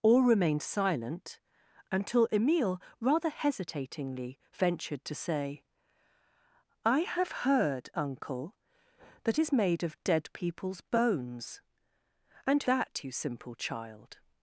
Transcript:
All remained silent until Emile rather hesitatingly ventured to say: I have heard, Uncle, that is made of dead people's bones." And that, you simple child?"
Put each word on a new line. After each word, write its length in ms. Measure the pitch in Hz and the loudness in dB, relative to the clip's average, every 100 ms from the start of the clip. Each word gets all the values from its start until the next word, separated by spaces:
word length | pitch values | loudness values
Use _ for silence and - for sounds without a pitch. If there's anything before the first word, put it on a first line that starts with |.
All 200 | 220 247 | 8 6
remained 400 | 247 214 170 151 | 6 6 4 2
silent 760 | - - 196 147 117 170 - - _ _ _ - _ | -2 0 0 0 -2 -6 -10 -18 _ _ _ -20 _
until 360 | 190 196 247 226 | -4 2 2 4
Emile 480 | 214 233 339 214 180 - - | 2 2 2 2 -2 -8 -4
rather 300 | 233 320 320 | 0 2 0
hesitatingly 1080 | - 294 269 175 151 135 - 135 127 123 135 _ | -2 -2 -2 -6 -6 -6 -6 -6 -6 -8 -10 _
ventured 540 | - 180 175 - 147 | 0 0 0 -6 -8
to 80 | - | -6
say: 500 | 147 - 151 143 147 _ _ _ _ _ _ _ _ _ _ _ _ | -8 -4 -2 -4 -8 _ _ _ _ _ _ _ _ _ _ _ _
I 180 | 226 269 | 0 0
have 440 | 359 - 359 - | 0 -2 -4 -2
heard, 460 | 262 277 160 135 - | 2 2 2 -2 -6
Uncle, 640 | - 143 131 - 127 151 _ _ _ _ _ - - | -6 -4 -6 -6 -6 -6 _ _ _ _ _ -20 -6
that 140 | - 254 | -2 0
is 120 | 311 | 2
made 320 | 254 190 170 | 2 2 2
of 220 | 165 - | -2 -4
dead 240 | - 160 - | 0 0 0
people's 480 | - 175 - 185 190 | -6 -6 -4 -8 -8
bones." 800 | _ 233 240 165 123 120 - - _ _ _ _ _ _ _ - - | _ 0 2 0 -4 -8 -12 -16 _ _ _ _ _ _ _ -8 0
And 160 | 285 | 0
that, 400 | - 254 - - | 2 0 -2 -8
you 80 | 131 | -10
simple 460 | - 139 120 123 120 | -6 -6 -6 -10 -8
child?" 640 | - 120 113 107 113 - _ _ | -6 -6 -8 -14 -20 -20 _ _